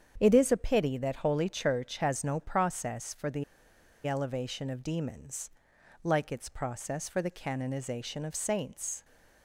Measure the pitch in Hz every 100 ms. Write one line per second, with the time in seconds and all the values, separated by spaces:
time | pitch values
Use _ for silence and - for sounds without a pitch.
0 | _ - 208 240 262 247 - 240 147 131
1 | 135 - 156 147 175 - 151 123 131 -
2 | 151 135 147 151 - 196 185 - 123 117
3 | - - 147 139 143 _ _ _ _ _
4 | 143 139 135 127 127 - 135 127 143 165
5 | 143 - 143 - - - _ _ - -
6 | 135 151 - 135 - - 131 120 - 143
7 | - 185 175 - 147 131 127 135 131 120
8 | - 147 156 - - 214 143 - - -
9 | _ - - _